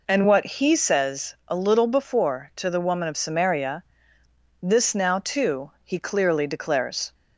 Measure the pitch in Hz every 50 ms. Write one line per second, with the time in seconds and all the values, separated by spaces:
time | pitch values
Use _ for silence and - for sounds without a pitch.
0 | _ - 196 196 196 208 202 190 - - - - 269 294 330 302 - - 170 143
1 | 135 135 139 135 - - - _ _ _ 175 180 190 202 220 233 233 233 240 277
2 | 269 - - 233 185 147 127 131 143 - _ - - 185 175 180 175 180 175 175
3 | 170 160 147 - - 160 160 165 180 190 170 143 135 131 143 170 _ _ _ _
4 | _ _ _ _ _ _ _ _ _ _ _ _ - 180 214 247 233 - - 202
5 | 190 180 180 196 - - - 285 262 180 139 131 139 147 _ _ _ _ 185 170
6 | - - - 202 190 180 160 151 147 143 151 151 - 165 151 131 120 123 - -
7 | - - _ _ _ _ _